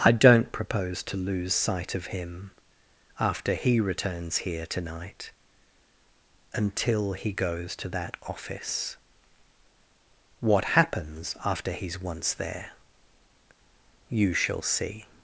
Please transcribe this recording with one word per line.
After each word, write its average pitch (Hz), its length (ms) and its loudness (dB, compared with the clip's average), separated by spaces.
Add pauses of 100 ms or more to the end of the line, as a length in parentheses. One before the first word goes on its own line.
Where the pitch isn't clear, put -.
I 117 80 10
don't 120 400 8
propose 92 520 -4
to - 140 -6
lose 92 360 -2
sight 92 420 -2
of 87 120 -4
him 90 460 -8 (680)
after 101 340 0
he 120 260 4
returns 87 580 -2
here 82 280 -4
tonight 85 680 -8 (1200)
until 104 600 0
he 101 180 -4
goes 87 440 -4
to - 140 -8
that 90 260 -4 (120)
office - 680 -8 (1400)
what 104 240 4
happens 80 800 0
after 95 280 -2
he's 87 280 -8
once 82 340 -4
there, 87 340 -8 (1400)
you 104 260 2
shall 92 280 -2
see. 104 420 -4 (200)